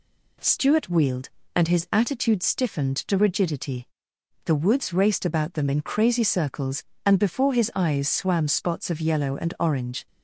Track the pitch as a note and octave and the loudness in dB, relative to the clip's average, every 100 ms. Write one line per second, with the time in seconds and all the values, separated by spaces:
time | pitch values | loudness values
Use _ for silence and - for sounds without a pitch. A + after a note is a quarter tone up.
0 | _ _ _ _ - - C4+ D4+ - E3+ | _ _ _ _ -4 0 2 2 2 2
1 | C#3 B2+ C3 - - F#3 E3 E3+ - G3+ | 2 0 -8 -18 -4 0 2 2 2 0
2 | A#3 B3+ - G3+ - - B3 - C3+ C3+ | 0 -2 0 0 -2 -2 -2 0 -2 -2
3 | - G3 G#3 F3+ F3+ D3 - B2 - _ | -2 2 2 2 -2 -2 -4 -6 -8 _
4 | _ _ _ _ - D3+ E3+ C4 - F3 | _ _ _ _ -2 2 2 0 0 0
5 | G#3 G#3 E3+ D#3 D3+ - C#3+ D3 - - | 2 0 -2 -2 -2 -2 0 0 -2 0
6 | A#3 A#3+ A3 F#3 C#3+ - C3+ C3+ - - | 2 2 0 0 -2 -2 -4 -4 -10 -4
7 | - G3 G3+ - C#4 B3 G#3+ - E3+ C#3 | 2 2 2 0 0 2 0 0 0 0
8 | C#3+ - F#3+ E3+ D3+ - F3+ E3+ - D#3+ | -2 -2 0 0 0 -2 -4 -6 -6 -2
9 | D#3+ D#3 C#3 C3+ E3+ - E3+ C#3 B2 B2 | 0 0 -2 -2 -4 -2 0 0 -4 -8
10 | - _ | -14 _